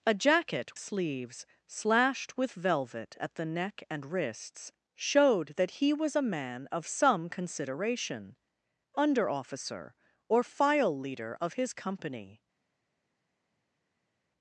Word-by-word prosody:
A 225 -1 +4
jacket 305 - +3
sleeves, 135 - -5 0.2
slashed 235 +3 +2
with 255 -1 -1
velvet 135 - -2
at - - -7
the 165 - -4
neck 175 +6 -4
and 150 -1 -7
wrists, 185 -1 -5 0.2
showed 230 - +4
that 185 0 0
he 285 +1 +4
was 310 -1 -1
a 300 - +3
man 140 - -4
of 170 -1 -4
some 215 - +3
consideration, 170 - -4 0.6
under 285 -3 +3
officer, 135 -1 -6 0.3
or 235 +3 +5
file 285 - +3
leader 130 -4 -7
of 170 0 -3
his 255 -2 -2
company. 130 - -8
180 Hz, 115 wpm, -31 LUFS, -, 0.6 s, or